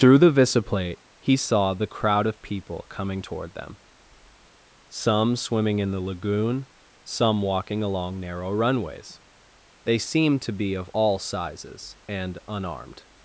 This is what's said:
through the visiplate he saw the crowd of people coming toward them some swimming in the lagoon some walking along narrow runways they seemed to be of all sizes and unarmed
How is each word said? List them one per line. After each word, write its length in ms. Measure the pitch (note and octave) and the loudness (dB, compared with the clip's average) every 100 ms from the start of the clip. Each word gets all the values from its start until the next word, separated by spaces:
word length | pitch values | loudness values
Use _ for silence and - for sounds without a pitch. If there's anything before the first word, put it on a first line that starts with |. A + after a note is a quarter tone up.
through 160 | B2+ C#3 | 10 10
the 140 | E3+ | 8
visiplate 640 | C#3 B2+ A#2+ - G2+ F2 - - _ | 6 4 2 0 -2 -2 -8 -14 _
he 180 | - C3+ | 0 0
saw 380 | - A2 F#2+ | 2 2 2
the 100 | F#2+ | 0
crowd 400 | G#2+ - G#2+ G#2 | -4 -2 0 2
of 160 | G#2+ - | 0 -4
people 460 | - G2+ - E2+ - | -8 -8 -6 -12 -10
coming 320 | - F#2+ F#2+ | -8 -6 -6
toward 360 | - D#2+ E2+ | -8 -10 -10
them 240 | D#2+ - - _ _ - - - - - _ _ _ _ | -12 -14 -16 _ _ -20 -20 -20 -20 -20 _ _ _ _
some 460 | - A#2 G#2+ A2+ | -4 0 2 2
swimming 460 | A#2+ - A2+ G#2+ G#2 | 0 -2 0 0 0
in 100 | G2 | -2
the 80 | F#2+ | -2
lagoon 680 | F#2 F2+ G2+ G#2 A2+ C3 C3+ _ - _ | -6 -6 -2 0 0 -2 -8 _ -20 _
some 400 | - - A#2 G#2+ | -14 0 2 2
walking 400 | G2 F#2+ - G#2+ | 0 -2 -2 -4
along 380 | G#2 F#2+ F2+ F#2+ | -2 -4 -4 -8
narrow 320 | F2+ F2 F#2 | -8 -8 -4
runways 680 | G#2 A#2 C3 E2 - - - _ _ _ _ _ _ | 0 0 0 -4 -10 -18 -20 _ _ _ _ _ _
they 160 | - A#2 | 0 0
seemed 420 | - D#3+ D#3 C3+ | 0 2 2 2
to 100 | - | -2
be 200 | G2 G2+ | -4 -2
of 160 | F#2+ F2+ | -2 -4
all 260 | A2 A2 G2 | 0 2 0
sizes 760 | - F#2+ E2+ D#2 - - - - - | -4 -6 -6 -10 -16 -16 -18 -18 -10
and 320 | G2+ F#2 F2+ - | -6 -6 -8 -8
unarmed 580 | G#2 F#2 C#2 B1+ B1+ - - | -6 -6 -8 -14 -20 -20 -20